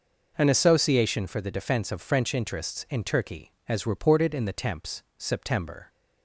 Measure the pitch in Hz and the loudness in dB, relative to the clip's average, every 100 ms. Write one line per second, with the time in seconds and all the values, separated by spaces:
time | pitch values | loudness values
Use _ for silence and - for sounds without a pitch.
0 | _ _ _ - 147 131 170 160 - 131 | _ _ _ 2 4 6 6 6 4 2
1 | 113 - 95 113 95 95 - 127 101 95 | 2 0 -4 -4 -4 -6 -2 -2 -2 -8
2 | - 139 117 131 107 85 - - - 131 | 0 0 0 -2 -4 -6 -6 -10 -6 -6
3 | - 139 - 82 64 _ - 110 117 98 | 0 -2 -2 -12 -14 _ -4 -4 -2 0
4 | 156 156 160 143 104 - 120 80 - - | 4 4 4 0 -4 -4 -6 -6 -10 -14
5 | _ _ - 107 - 120 78 58 - _ | _ _ -6 -6 -2 -4 -4 -12 -18 _
6 | _ _ | _ _